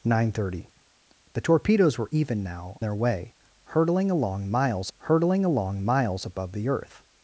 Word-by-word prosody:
Nine 115 -1 +3
thirty. 95 -5 -5 0.6
The - - -3
torpedoes 170 +1 +4
were - - -3
even 145 -8 0
now 90 0 -9
their 105 -2 -2
way, 110 -4 -1 0.3
hurtling 175 +4 +2
along 100 - -1
miles 115 -4 0
hurtling 175 +4 +3
along 100 - 0
miles 115 -4 0
above 95 0 -7
the 105 +4 -5
earth. 140 - -4
115 Hz, 150 wpm, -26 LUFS, 95-160 Hz, 0.6 s, torpedoes